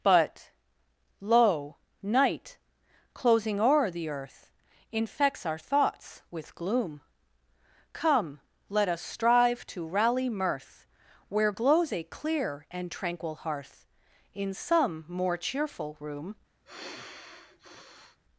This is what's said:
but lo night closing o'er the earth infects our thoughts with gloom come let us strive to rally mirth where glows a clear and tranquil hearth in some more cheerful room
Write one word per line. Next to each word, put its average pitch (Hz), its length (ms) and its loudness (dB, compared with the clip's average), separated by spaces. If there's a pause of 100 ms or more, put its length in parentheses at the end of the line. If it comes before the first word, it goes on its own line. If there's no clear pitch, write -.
but 175 460 4 (680)
lo 196 580 2 (240)
night 220 560 0 (560)
closing 226 460 2
o'er 247 320 2
the 165 180 -6
earth 139 420 -10 (400)
infects 254 540 -2
our 165 140 -2
thoughts - 720 -2
with 160 240 -10
gloom 175 460 -4 (920)
come 202 460 0 (280)
let 202 220 0
us 170 140 -2
strive 240 640 2
to 165 200 -8
rally 233 400 0
mirth 190 600 -4 (420)
where 214 220 2
glows 277 420 2
a 170 140 -4
clear 226 680 -4
and 180 180 -6
tranquil 170 460 -6
hearth 151 500 -8 (480)
in 196 200 -4
some 190 560 0
more 180 260 -2
cheerful 170 640 -6
room 147 380 -8 (2000)